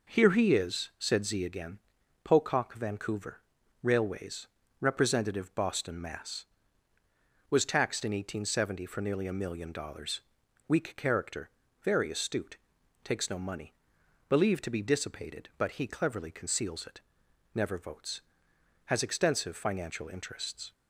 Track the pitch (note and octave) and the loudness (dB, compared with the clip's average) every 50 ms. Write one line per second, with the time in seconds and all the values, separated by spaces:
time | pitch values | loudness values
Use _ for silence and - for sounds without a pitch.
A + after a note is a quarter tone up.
0 | _ - - A3+ A3+ G3+ F3 A#3 A#3 G3+ C#3+ G2+ F2+ F2+ - - - - _ _ | _ 0 4 8 8 8 8 8 6 6 6 6 4 0 -4 -6 -6 -8 _ _
1 | - - A#2+ G#2 G2+ G2+ A2 G2 F2+ F2 F2+ F#2+ E2 E2 G2 - _ _ _ _ | 0 2 2 2 2 0 -2 -2 -2 -4 -4 -8 -10 -10 -12 -14 _ _ _ _
2 | _ _ _ _ _ - D#3+ D#3 D3+ - - B2+ A#2 - - A#2 A#2 G#2+ G#2 G#2 | _ _ _ _ _ 6 6 6 6 4 0 0 0 -2 -6 -6 -4 -4 -4 -4
3 | - - G#2+ G#2 - - - - _ _ _ _ _ _ _ _ - A#2+ B2 A#2+ | -4 -4 -4 -4 -6 -10 -14 -14 _ _ _ _ _ _ _ _ 2 4 4 4
4 | A2 G2+ F2+ - G2 G2+ - - - _ _ _ _ _ _ _ C3+ C3+ C3+ - | 4 0 -4 -8 -10 -12 -12 -12 -14 _ _ _ _ _ _ _ 0 0 4 4
5 | C#3 A#2+ - A#2+ A2 G#2+ F#2+ G2 F#2 - _ - G2+ F#2 - - - - E2+ E2+ | 4 4 4 2 2 0 -2 -4 -6 -4 _ 0 0 0 0 -2 -6 -6 -8 -8
6 | E2+ E2 D#2+ - - - - - - _ _ _ _ _ _ _ _ _ _ _ | -8 -8 -8 -10 -10 -10 -12 -12 -12 _ _ _ _ _ _ _ _ _ _ _
7 | _ _ _ _ _ _ _ _ _ _ D3 C3+ - - - D3+ C3 - - - | _ _ _ _ _ _ _ _ _ _ 2 2 2 4 2 2 2 2 0 -4
8 | - A2 G#2 G2 G2 - - A2 G#2 - - A#2+ G#2+ G2+ G2 F#2 F2+ F2 - G#2 | -2 -2 -2 -2 -4 -4 -6 -6 -4 -2 0 0 0 0 -2 -6 -8 -8 -6 -4
9 | G2+ G#2 G2+ F#2+ F#2+ F#2 F#2 F#2+ G2 F2+ F2 E2+ E2+ E2 E2 D#2+ D2+ D2+ D2+ D2+ | -2 -2 -2 -2 -2 -4 -2 -2 -4 -4 -4 -6 -8 -8 -8 -8 -8 -8 -10 -10
10 | D2+ - - - _ _ _ _ _ _ _ _ _ - D3+ E3 E3 - - - | -8 -8 -8 -8 _ _ _ _ _ _ _ _ _ 2 2 2 2 -2 -14 -4
11 | - C3+ A#2+ G2+ - - - - - _ _ _ _ _ _ _ - G3 G#3 D#3+ | 0 2 2 2 0 -2 -10 -10 -10 _ _ _ _ _ _ _ 0 2 2 2
12 | G2+ D#2 D#2 - - - - A#2 - - - _ _ _ _ _ _ _ _ _ | 2 0 -2 -4 -4 -2 -2 -4 -4 -6 -16 _ _ _ _ _ _ _ _ _
13 | _ - B2 - - - G2+ F2+ F#2 F#2+ F#2 D#2 D2+ - _ _ _ _ _ _ | _ -2 -2 -2 0 -4 -2 -4 -2 -4 -4 -6 -8 -14 _ _ _ _ _ _
14 | _ _ _ _ _ _ C#3 C#3+ F3+ A3 F#3+ - - B2 A#2 A2 G2+ A2 C#3+ C#3+ | _ _ _ _ _ _ 4 4 6 4 4 2 0 -4 -4 -2 2 2 2 2
15 | - - - - E2 D#2 D#2+ - - - _ _ A2 F#2 - - C#3+ - - - | 0 -6 -8 -10 -12 -12 -12 -14 -16 -18 _ _ -2 -2 -2 -4 -6 -6 -4 -2
16 | E3+ D3+ A#2 G2+ E2 E2 - - - - - - A#2 F#2 E2 - - - _ - | -2 -2 -2 -4 -8 -8 -12 -10 -6 -4 -2 -2 -2 -4 -4 -8 -12 -14 _ -20
17 | _ _ _ _ _ _ _ _ _ _ _ A2+ G#2 - G2 F2 - - D2+ - | _ _ _ _ _ _ _ _ _ _ _ 0 0 0 -2 -6 -6 -10 -12 -10
18 | - - - - _ _ _ _ _ _ _ _ _ _ _ _ _ - C3 B2 | -10 -10 -10 -10 _ _ _ _ _ _ _ _ _ _ _ _ _ -2 0 0
19 | - - - - - E3 C3+ - - F2+ E2+ - - G#2+ G2 F#2 E2+ E2 - - | 0 -4 0 2 2 2 2 0 -4 -6 -10 -4 -2 -2 -2 -2 -6 -8 -8 -10
20 | D#2 E2 F#2 F#2 - - - - - - - - - - _ _ _ | -10 -10 -10 -10 -10 -12 -10 -10 -10 -10 -10 -12 -16 -16 _ _ _